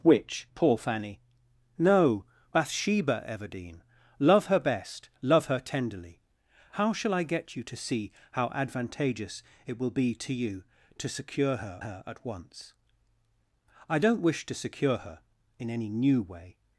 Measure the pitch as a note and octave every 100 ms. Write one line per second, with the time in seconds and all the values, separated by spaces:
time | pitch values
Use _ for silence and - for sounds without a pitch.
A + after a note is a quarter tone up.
0 | E3 B2 - - - - D#3+ A2+ - A2
1 | G#2 F#2+ _ _ _ _ _ - E3+ G3
2 | D#3 G#2 - _ _ D#3+ D3 - - G#3
3 | C#3+ A2 - A2 G#2 G2 F2 E2+ _ _
4 | _ _ C#3+ G3+ F#3+ F#3+ D3 A2 - -
5 | - _ B2+ D#3+ C#3+ C3 - C#3+ A#2+ G2
6 | E2+ E2 _ _ _ _ _ - G#3+ G#3
7 | A3 F3+ D#3+ E3 - B2+ A2+ A#2 - A#2+
8 | G2+ _ _ - A#2+ - C3 B2+ A#2+ -
9 | C#3 G#2+ G2 - _ _ - A#2 B2 B2+
10 | B2 A2+ - B2+ A#2+ F#2+ - _ _ -
11 | C3+ - C#3 - C#3 A#2+ A2 F2+ A2+ F#2+
12 | - A2+ B2 F#2+ E2 - - _ _ _
13 | _ _ _ _ _ _ _ _ - D#3
14 | G#3+ A#3 E3 C#3+ - - B2 - C#3+ A2+
15 | - D#2 _ _ _ _ A#2 A#2 A2 A2
16 | C3+ C3 F#2 F2 F2 _ _